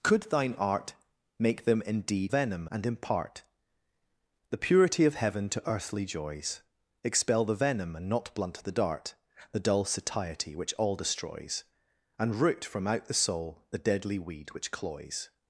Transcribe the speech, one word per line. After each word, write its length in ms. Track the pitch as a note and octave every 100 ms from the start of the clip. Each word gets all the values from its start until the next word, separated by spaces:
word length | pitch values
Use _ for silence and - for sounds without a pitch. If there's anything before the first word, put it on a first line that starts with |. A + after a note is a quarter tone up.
could 200 | - G#3+
thine 320 | - D3+ C3
art 400 | A#2 G2 G2 - - _ _ _ _
Make 280 | A2+ -
them 160 | - A2+
indeed 500 | G#2 G#2+ F#2+ G2 F#2+
venom, 420 | C#3 C3 F2+ E2
and 160 | G#2+ A2+
impart 560 | A#2 - F#2+ - - _ _ _ _ _ _ _ _ _ _ _
The 80 | -
purity 460 | - F3+ F3+ -
of 100 | D#3
heaven 360 | C#3+ G#2+ G2+ G2+
to 180 | A#2 -
earthly 380 | G#2+ - G#2 F#2+
joys, 560 | E2+ D2+ D2+ - - _ _ _ _
Expel 400 | B2 - - A2+
the 100 | A2
venom 420 | G#2 C#3 A#2 E2+ D#2+
and 120 | F#2
not 260 | A#2 -
blunt 300 | - F#2 -
the 80 | -
dart 420 | F#2 F#2 D2+ - - _ - -
The 80 | G#2
dull 240 | G2+ G2
satiety 720 | F#2+ - - A2 F2 D#2 - D#2
which 180 | E2+
all 220 | - G#2+ F#2+
destroys 680 | - - D#2+ D2+ - - - _ _ _ _ -
And 180 | A2+ G#2+
root 280 | D#3+ -
from 220 | - G#2 G2
out 200 | A#2 -
the 80 |
soul 480 | - - E2+ E2 D2+ _
the 80 | -
deadly 400 | A2+ G2+ G2+ G2
weed 340 | F2 D#2 D2
which 180 | - -
cloys? 600 | - F2+ D2 D2 - - _